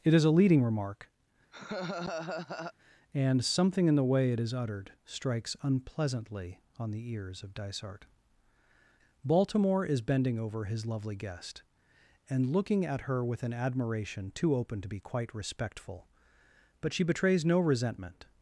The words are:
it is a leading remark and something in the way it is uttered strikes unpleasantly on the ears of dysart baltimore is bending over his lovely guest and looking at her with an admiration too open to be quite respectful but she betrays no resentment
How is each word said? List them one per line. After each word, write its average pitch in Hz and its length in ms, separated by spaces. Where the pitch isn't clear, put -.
it 160 120
is 156 100
a 156 60
leading 165 320
remark 104 480
and 131 300
something 185 440
in 151 80
the 139 100
way 131 260
it 117 80
is 113 140
uttered 107 380
strikes - 600
unpleasantly 127 960
on 113 140
the 113 180
ears 95 320
of 98 140
dysart 101 500
baltimore 190 580
is 147 180
bending 131 360
over 110 280
his 110 200
lovely 110 300
guest 101 480
and 131 220
looking 196 340
at 139 160
her 127 240
with 120 160
an 120 120
admiration 113 840
too 156 200
open 117 260
to 98 60
be 98 120
quite 117 340
respectful 98 720
but 156 120
she 185 100
betrays 175 400
no 170 140
resentment 120 680